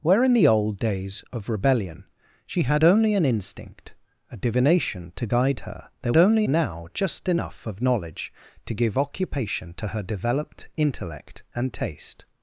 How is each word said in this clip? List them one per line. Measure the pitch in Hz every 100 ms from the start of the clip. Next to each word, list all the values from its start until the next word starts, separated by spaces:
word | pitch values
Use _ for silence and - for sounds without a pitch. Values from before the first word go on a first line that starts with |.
Where | 151 208
in | 254
the | 240 147
old | 110 107 104
days | 113 98 95 - -
of | 117 101
rebellion | 107 135 127 95 82 - _ _ _ -
she | 180
had | 123 151
only | 160 208 220
an | 208
instinct, | 147 113 - - 90 - - - _ _ _
a | 107
divination | 120 113 131 175 - 92 85
to | - 107
guide | 120 131 139
her, | - - - _
there | 120 139
only | 196 220 214
now | 156 123 85 85
just | - 196 - -
enough | 170 85 - 117
of | 95
knowledge | 127 117 85 - - - - - -
to |
give | 107 117 107
occupation | 139 - 185 143 107 - 85
to | - -
her | 110
developed | 95 101 117 135 151 - - -
intellect | 151 - 90 76 - - - 120
and | 127
taste. | - 110 73 - - - _